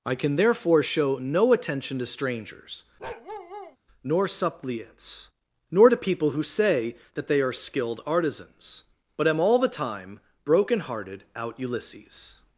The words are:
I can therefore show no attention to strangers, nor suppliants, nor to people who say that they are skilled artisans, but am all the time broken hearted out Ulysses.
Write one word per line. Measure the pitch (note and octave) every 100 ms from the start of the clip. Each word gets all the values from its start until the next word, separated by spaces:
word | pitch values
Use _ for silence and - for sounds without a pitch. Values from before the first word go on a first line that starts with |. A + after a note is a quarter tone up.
I | -
can | B2+ D3
therefore | C#3+ A3 A#3 E3+ D#3+
show | - D#3+ C#3 C3+
no | C3 E3 A#3+
attention | A#3 G3 C#3 - C3
to | A#2+
strangers, | - C3+ A#2+ G#2 - - - - _ - A4+ C#4 G#4+ F4 G4+ F4+ C4+ _ _
nor | C3 E3 G3
suppliants, | - E3+ - C3 A#2 G2+ - - - - _ _ _ _
nor | E3+ A#3+
to | A#3+
people | G3 F3 D3+
who | C3+
say | D3 - G#3 C#3+ A#2 - _
that | - C#3
they | C#3+
are | C3
skilled | A#2 - C#3 A#2 A2+ -
artisans, | E3+ D#3+ A2 F2 _ - - _ _ _
but | - D#3
am | D#3
all | F#3 A#3+
the | B3+
time | - B2+ G2+ F#2+ G#2 _ _
broken | - E3 G3+ A#3
hearted | C#3+ A2+ F#2+ G2 _ A#2
out | A#2 A2+
Ulysses. | B2+ A#2+ - G#2 - - - - _